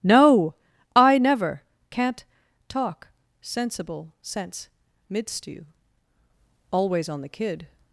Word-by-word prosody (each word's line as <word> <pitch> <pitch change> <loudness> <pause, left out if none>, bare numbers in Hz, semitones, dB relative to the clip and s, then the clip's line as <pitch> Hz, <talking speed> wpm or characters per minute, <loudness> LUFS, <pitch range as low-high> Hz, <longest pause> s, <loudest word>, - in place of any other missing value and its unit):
"No!... 220 - +7 0.4
I 260 +2 +9
never!... 250 - +1 0.3
can't 250 0 -3 0.4
talk 265 -1 -6 0.3
sensible 185 -10 -7
sense 200 -4 -9 0.4
midst 215 +3 -6
you.... 165 - -15 1.1
Always 180 -3 -1
on 145 -2 -8
the 140 - -12
kid." 185 -6 -7
205 Hz, 100 wpm, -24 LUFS, 165-250 Hz, 1.1 s, I